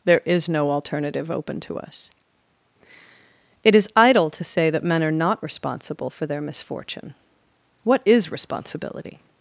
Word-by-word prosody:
There 175 -1 +5
is 175 0 +1
no 150 -3 0
alternative 145 +1 -4
open - - -6
to - - -10
us. - - -10 1.5
It 220 -1 +8
is 210 0 +4
idle 225 -8 +7
to 165 +3 -10
say 165 -1 +1
that 160 +1 -3
men 165 -1 +1
are 155 0 0
not 165 +7 0
responsible - - -6
for 160 - -7
their 145 0 -5
misfortune. 150 +1 -8 0.7
What 255 +3 +3
is 220 -4 +5
responsibility? - - -6
165 Hz, 145 wpm, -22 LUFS, 150-210 Hz, 1.5 s, It